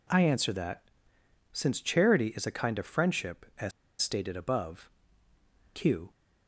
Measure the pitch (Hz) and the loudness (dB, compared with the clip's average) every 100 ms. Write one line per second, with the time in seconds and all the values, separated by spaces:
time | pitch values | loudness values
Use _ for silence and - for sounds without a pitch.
0 | _ 185 170 127 - 95 87 - _ _ | _ 4 4 4 0 -4 -6 -8 _ _
1 | _ _ _ _ _ - 147 123 - 170 | _ _ _ _ _ -2 -2 -2 0 4
2 | 214 190 110 113 107 - 117 104 - - | 6 4 2 -4 -8 -2 -2 -2 -4 0
3 | 180 - 92 82 - - 98 - _ - | 0 0 -6 -10 -18 -8 -8 -8 _ -6
4 | - 110 92 90 87 127 82 87 - _ | -2 -2 -4 -6 -2 -2 -4 -12 -20 _
5 | _ _ _ _ _ _ _ - 165 87 | _ _ _ _ _ _ _ -2 0 0
6 | 87 _ _ _ | -4 _ _ _